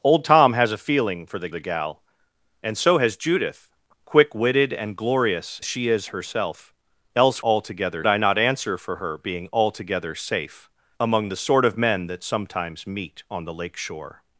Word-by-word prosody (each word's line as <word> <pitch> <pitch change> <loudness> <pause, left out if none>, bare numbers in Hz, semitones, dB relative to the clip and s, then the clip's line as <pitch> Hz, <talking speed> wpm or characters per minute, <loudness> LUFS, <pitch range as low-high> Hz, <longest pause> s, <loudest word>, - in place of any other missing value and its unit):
Old 155 +3 +5
Tom 155 -5 +8
has 120 -2 +3
a 110 - -4
feeling 100 - -1
for - - -8
the - - -8
the - - -9
gal, - - -5 0.6
and 110 -1 -4
so 170 - +5
has 115 - +2
Judith, 170 - -2 0.3
quick 150 -5 +5
witted 125 +5 +2
and 105 -2 -7
glorious 125 +2 -1
she 120 -1 -2
is 110 -4 0
herself; - - -6 0.4
else 130 0 +4
altogether 95 -6 -1
I 100 - +5
not 100 -1 +3
answer 130 +4 +1
for - - -8
her - - -6
being 90 0 -7
altogether 95 -6 -1
safe - - -6 0.3
among 110 -3 +1
the 95 - -6
sort 135 +5 +3
of - - +1
men 105 -6 +1
that 90 0 -10
sometimes 90 -6 -5
meet 95 -5 -9
on 85 - -7
the 85 - -9
lake 85 +1 -9
shore." - - -10
110 Hz, 175 wpm, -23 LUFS, 95-125 Hz, 0.6 s, Tom